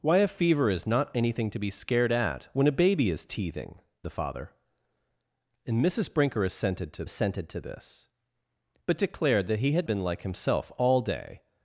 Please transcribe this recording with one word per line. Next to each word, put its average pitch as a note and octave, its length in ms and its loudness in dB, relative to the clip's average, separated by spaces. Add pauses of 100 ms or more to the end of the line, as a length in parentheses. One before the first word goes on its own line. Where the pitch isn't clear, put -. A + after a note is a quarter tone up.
"Why, D#3+ 160 4
a G3+ 100 6
fever D3+ 440 2
is F2 160 -2
not A#2+ 280 0
anything A#2 360 0
to A2+ 80 -8
be G2+ 100 -2
scared A#2+ 420 0
at G#2 420 -2
when C3+ 120 2
a D3 60 6
baby D#3+ 400 2
is D#2 120 -4
teething," D#2 560 -8 (260)
the E2 60 -6
father, C#2 420 -6 (1120)
and A#2 160 2
Missus F#3 240 0
Brinker C3 380 0
assented F#2 480 -2
to E2 120 -8
assented F2+ 460 -4
to E2+ 120 -8
this, - 480 -14 (800)
but E3 140 0
declared B2+ 480 2
that G#2+ 140 0
he C#3 100 2
had D#3+ 180 0
been G2+ 140 0
like F2 200 -2
himself F#2 540 -2
all B2+ 240 2
day. F2 420 -6 (220)